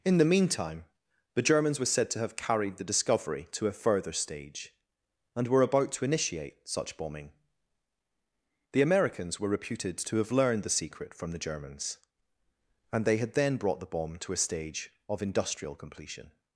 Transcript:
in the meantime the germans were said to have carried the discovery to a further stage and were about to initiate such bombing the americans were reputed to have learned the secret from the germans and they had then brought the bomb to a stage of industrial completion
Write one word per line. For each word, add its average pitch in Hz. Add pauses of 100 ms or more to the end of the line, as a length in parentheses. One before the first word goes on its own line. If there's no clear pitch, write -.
in 185
the 160
meantime 117 (500)
the 120
germans 151
were 127
said 117
to -
have 110
carried 104
the 95
discovery 82
to -
a 101
further 95
stage - (560)
and 120
were 131
about 131
to -
initiate 85
such -
bombing 76 (1400)
the 135
americans 139
were 101
reputed 98
to -
have 107
learned 123
the 87
secret -
from 85
the 85
germans 73 (920)
and 113
they 110
had 113
then 139
brought 101
the 87
bomb 82
to -
a 87
stage 80 (180)
of 104
industrial 95
completion 73 (240)